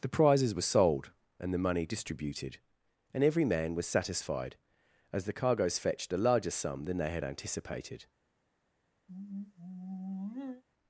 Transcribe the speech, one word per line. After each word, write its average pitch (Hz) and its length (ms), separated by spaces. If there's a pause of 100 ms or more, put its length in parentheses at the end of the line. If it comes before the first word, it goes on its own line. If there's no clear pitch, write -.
The 131 80
prizes 139 440
were 87 80
sold 82 500 (280)
and 92 140
the 90 40
money 87 280
distributed, 76 720 (540)
and 131 100
every 156 220
man 82 300
was 85 120
satisfied, 73 720 (560)
as 95 120
the 104 80
cargoes 107 460
fetched - 340
a 87 40
larger 104 340
sum 71 320
than 90 140
they 78 140
had 82 140
anticipated. - 840 (2750)